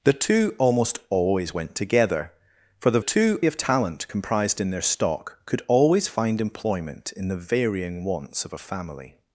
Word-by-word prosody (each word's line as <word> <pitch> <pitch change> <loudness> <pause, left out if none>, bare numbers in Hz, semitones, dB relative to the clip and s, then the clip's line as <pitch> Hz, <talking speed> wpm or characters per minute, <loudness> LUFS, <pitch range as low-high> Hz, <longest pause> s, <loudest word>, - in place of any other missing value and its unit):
The 140 - +6
two 215 +9 +2
almost 120 -2 +3
always 90 -2 +1
went 80 -2 -7
together, 115 +2 +1 0.5
for 125 - +4
the 120 -1 +3
two 215 - +2
of 155 -1 +2
talent 130 - 0
comprised 105 +1 -1
in 95 -2 -1
their 90 -1 -4
stock - - 0
could - - -3
always 155 +11 +5
find 110 - -1
employment 105 -8 -4
in 95 - -6
the 95 0 -3
varying 90 -3 -2
wants 85 -9 -4
of - - -15
a - - -8
family. 75 -9 -11
105 Hz, 165 wpm, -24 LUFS, 90-125 Hz, 0.5 s, The